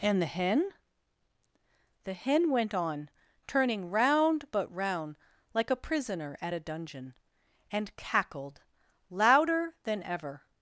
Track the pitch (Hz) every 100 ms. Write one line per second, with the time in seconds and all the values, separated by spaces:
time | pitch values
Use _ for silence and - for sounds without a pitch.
0 | 208 196 156 175 180 233 381 - _ _
1 | _ _ _ _ _ _ _ _ _ _
2 | - 185 262 302 339 262 220 190 165 147
3 | 147 _ _ _ - 277 254 214 175 202
4 | 254 302 311 311 - 202 - 175 196 180
5 | 156 151 _ _ _ 226 233 254 - 311
6 | 240 180 147 143 170 170 160 160 165 135
7 | 131 - _ _ _ _ _ 208 208 -
8 | - 214 - 147 139 143 _ _ _ _
9 | _ 180 220 269 320 330 330 _ 226 208
10 | 175 175 147 139 _ _